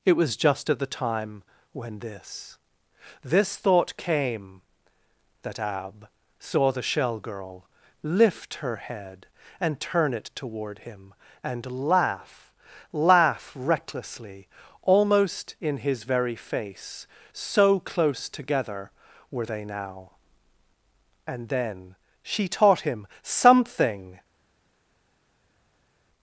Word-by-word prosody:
It 185 - +7
was 155 -10 +1
just 145 0 +2
at 150 - +2
the 140 - -2
time 110 -6 -5 0.3
when 110 -3 -9
this 105 -4 -12 0.7
this 200 +3 +2
thought 180 -3 +3
came 115 - -3 0.8
that - - -8
Ab 105 0 -6 0.3
saw 135 -1 +2
the 130 -1 -6
Shell 125 -5 0
girl 95 -4 -11 0.4
lift 190 +5 +2
her 125 -7 -5
head 100 -4 -12 0.3
and 160 -6 -1
turn 155 -7 0
it 110 - -9
toward 110 -5 -8
him 100 -4 -16 0.3
and 125 +3 -5
laugh 185 0 0 0.4
laugh 170 +1 +5
recklessly, 120 - -5 0.3
almost 200 0 +3
in 150 -3 -2
his 135 -6 -2
very 125 -2 0
face, 100 -4 -8 0.3
so 195 -1 +4
close 155 -5 -1
together 130 -9 -4 0.4
were 120 -2 -4
they 105 -2 -6
now. 95 -2 -9 1.2
And 120 -2 -8
then 100 -8 -4 0.3
she 205 -3 -2
taught 195 0 +6
him 105 -5 -4 0.2
something! 230 - +4
125 Hz, 105 wpm, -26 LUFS, 105-160 Hz, 1.2 s, It